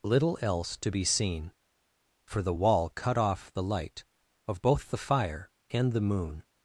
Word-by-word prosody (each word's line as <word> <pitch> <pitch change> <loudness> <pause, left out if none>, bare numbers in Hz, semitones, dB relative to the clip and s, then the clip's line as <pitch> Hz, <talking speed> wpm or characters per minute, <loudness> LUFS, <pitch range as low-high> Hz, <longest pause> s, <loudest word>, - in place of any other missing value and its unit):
Little 140 +11 +3
else 95 -3 -1
to 110 - -2
be 100 -2 -1
seen, 85 -3 +2 0.7
for 105 - -3
the 90 -2 -1
wall 90 -1 +4
cut 125 +8 -2
off 100 -4 0
the 95 - -3
light 100 +2 -4 0.4
of - - -5
both - - +3
the - - -1
fire - - -1 0.2
and 125 +1 +1
the 115 - +1
moon. 90 -7 -2
100 Hz, 170 wpm, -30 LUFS, 90-110 Hz, 0.7 s, wall